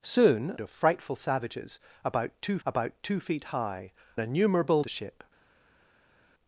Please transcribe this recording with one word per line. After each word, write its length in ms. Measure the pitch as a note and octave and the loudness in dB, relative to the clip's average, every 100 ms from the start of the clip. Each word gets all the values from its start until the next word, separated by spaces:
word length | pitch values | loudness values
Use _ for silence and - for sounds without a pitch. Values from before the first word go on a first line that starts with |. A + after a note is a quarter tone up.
Soon 540 | - - A3 A2 C#3 - | 0 6 6 6 -2 -6
of 100 | G#2 | -10
frightful 460 | - E3 - - | 2 2 2 -6
savages, 640 | B2+ - C3 A#2+ A#2+ A#2+ - - - | -6 -2 -2 -2 -8 -12 -16 -20 -6
about 280 | C3+ B2+ A#2 _ | -2 -2 -4 _
two 180 | - F#3+ | -4 -2
about 280 | - B2+ A2+ _ | 0 -2 -4 _
two 180 | - G3+ | -4 -4
feet 260 | - D#3 | -2 -4
high, 460 | - C#3 A2 F#2 F#2+ _ - - | -2 -4 -4 -6 -12 _ -12 -6
innumerable 640 | A2+ D3 G#3+ F3 E3 D#3 | -2 2 4 4 4 2
the 60 | C#3 | 2
ship. 360 | - G2+ _ - _ _ _ _ _ _ _ _ _ _ _ | -6 -10 _ -20 _ _ _ _ _ _ _ _ _ _ _